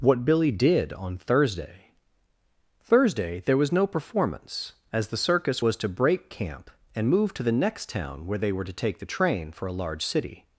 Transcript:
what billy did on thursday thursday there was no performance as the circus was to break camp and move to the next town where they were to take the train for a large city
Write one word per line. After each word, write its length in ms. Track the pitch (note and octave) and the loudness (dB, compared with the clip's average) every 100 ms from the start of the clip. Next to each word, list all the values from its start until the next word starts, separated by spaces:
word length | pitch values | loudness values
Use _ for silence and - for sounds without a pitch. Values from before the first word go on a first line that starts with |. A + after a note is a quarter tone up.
what 240 | C3 B2 | 4 2
billy 240 | B2 D#3+ D#3+ | 2 2 0
did 440 | F#2+ C3+ E3+ D2+ | 2 2 2 -2
on 260 | - F#2 F2+ | -6 -8 -8
thursday 720 | - B2+ C#3 E2+ C#2+ - _ _ _ _ _ _ _ _ _ _ | 0 2 2 -2 -10 -16 _ _ _ _ _ _ _ _ _ _
thursday 560 | _ A#3+ B3+ A2+ E2+ F2 | _ 6 6 2 -4 -2
there 160 | - | 2
was 160 | C3+ C#3+ | 4 4
no 140 | F3+ | 2
performance 880 | G3 E3 - G#3+ B2+ C#2 - - - _ _ | 2 -2 -2 0 0 -2 -10 -10 -10 _ _
as 140 | A2+ G#2+ | -4 -2
the 100 | A2+ | -4
circus 440 | - F3 C3+ B2 | 0 0 0 0
was 200 | A#2 A2 | 0 0
to 100 | G#2 | -4
break 420 | F2+ C3+ F#3 - | 2 2 2 -4
camp 400 | - F2+ C#2 - _ _ A2+ | -8 -8 -8 -16 _ _ -2
and 100 | A2+ | 2
move 240 | F#3 G#3+ | 2 2
to 80 | - | 0
the 100 | A#2+ | 0
next 360 | A#2 G3 - - | 2 0 -4 -8
town 380 | G2 C#2+ C#2 E2+ | -6 -6 -8 -6
where 100 | G2+ | -2
they 140 | G#2 | -2
were 140 | F#2+ | -2
to 80 | F2+ | -4
take 260 | - A2+ - | -4 -4 -4
the 60 | |
train 480 | - - F#3 G2+ D#2 | -10 -2 0 0 -6
for 140 | - F#2+ | -8 -6
a 40 | |
large 340 | F2+ E2+ D#2+ | -4 -4 -6
city 420 | - D3+ B2 - _ | -2 -2 -4 -14 _